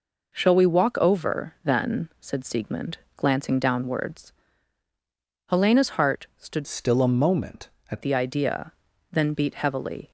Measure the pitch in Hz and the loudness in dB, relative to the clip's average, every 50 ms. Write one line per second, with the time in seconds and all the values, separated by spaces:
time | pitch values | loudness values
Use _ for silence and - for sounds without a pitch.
0 | _ _ _ _ _ _ _ - - 185 180 185 185 180 165 175 196 240 - - | _ _ _ _ _ _ _ 0 4 4 6 6 6 6 4 4 2 2 2 2
1 | - 175 202 175 151 - - - - 160 _ _ _ 151 131 117 - - 92 127 | 2 2 2 2 0 -4 -4 -4 -6 -10 _ _ _ 0 0 0 0 -2 -4 -4
2 | 165 - _ _ - - - 135 135 - - 117 107 - 135 - - 165 - - | -6 -8 _ _ -10 -8 -8 -8 -6 -4 -6 -6 -4 -4 -6 -6 -6 -8 -10 -12
3 | _ _ _ - - 143 135 131 - - 135 131 135 131 123 123 127 127 127 - | _ _ _ -2 0 0 0 0 0 -2 -2 0 0 0 0 -2 -4 -4 -4 -6
4 | - - 165 - - - _ _ _ _ _ _ _ _ _ _ _ _ _ _ | -6 -8 -10 -16 -20 -20 _ _ _ _ _ _ _ _ _ _ _ _ _ _
5 | _ _ _ _ _ _ _ _ _ _ 180 180 196 208 233 262 269 - - - | _ _ _ _ _ _ _ _ _ _ 0 2 4 4 4 4 4 2 0 0
6 | 151 139 135 - - _ _ _ - - - 156 147 - - - _ 127 120 127 | 0 0 0 -4 -10 _ _ _ -20 -6 -6 -6 -6 -6 -12 -4 _ 2 2 4
7 | 127 123 123 123 139 175 190 151 92 92 - - - - _ _ _ _ - - | 4 2 2 2 2 2 2 0 -4 -6 -12 -18 -20 -20 _ _ _ _ -12 -6
8 | - 139 135 127 127 131 - 143 143 - - - - 165 _ _ _ _ _ _ | -4 -2 -2 -2 -2 -2 -2 -2 -2 -2 -4 -4 -8 -12 _ _ _ _ _ _
9 | _ _ - 160 151 151 151 - 147 143 - - - 143 135 131 143 - - - | _ _ -2 0 0 0 0 -2 -2 -4 -4 -2 -4 -2 -2 -2 -6 -6 -10 -10
10 | - - | -12 -14